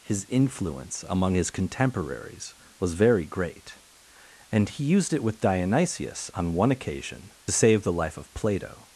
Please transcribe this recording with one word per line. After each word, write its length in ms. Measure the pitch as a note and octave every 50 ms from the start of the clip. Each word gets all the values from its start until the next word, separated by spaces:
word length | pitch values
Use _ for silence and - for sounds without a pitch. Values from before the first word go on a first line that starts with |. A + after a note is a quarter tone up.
His 240 | _ - G#2 G2 F#2+
influence 760 | - B2 B2+ C3+ C3 - - G2 E2+ C#2+ C2 B1+ - - - -
among 280 | - F#2 F#2 F#2+ F#2 F#2
his 160 | F2+ E2+ -
contemporaries 1040 | - - F#2 F2 - - C3 C3 B2 G#2 D#2+ C2+ B1+ A1+ - - - - - - - - - - - _
was 140 | F#2+ F2 E2
very 320 | E2+ G#2+ A#2+ A#2+ F#2+ D#2+
great, 520 | D2 - F#2+ F2+ D#2+ - - - - - - - _ - - _ - - - - - - - - _
and 160 | - G#2+ G2+
he 160 | G2 - - C#3+
used 300 | C#3+ F3+ G3+ E3 - E3
it 100 | C#3 A2+
with 160 | A2 G#2+ -
Dionysius 920 | - G2+ F#2+ F#2 F2+ F#2 G#2+ D3 F3 E3+ - - C#2 A#1 - - - - -
on 200 | F#2 F2 E2+ E2
one 180 | E2+ G#2 C3
occasion 600 | C3 B2+ - - D2 C#2 - - B1+ A#1 - G2+ - - - -
save 320 | - - - A2+ A2 G#2+
the 100 | G2+ G2+
life 260 | F2 E2+ E2 D#2+ - D#2
of 140 | D2 - -
Plato. 500 | - - G#2+ G2+ F2 - - - - - - -